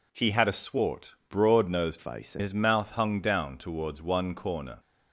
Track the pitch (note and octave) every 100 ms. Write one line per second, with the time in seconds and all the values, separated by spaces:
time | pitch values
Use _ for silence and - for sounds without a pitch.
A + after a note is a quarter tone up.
0 | _ - A#2 G#2+ A2 - - C3 G2 B1
1 | - _ _ F#2+ G#2+ A#2 F#2 F2 E2+ D2+
2 | - A#1 A1 - G2+ G2+ A2 A2 G2+ -
3 | A2 G2+ G2+ G2 C#2+ C2+ F2+ D#2+ D#2 D2
4 | E2 F2+ F#2 F2+ G2+ E2 C2 A#1 _ _
5 | _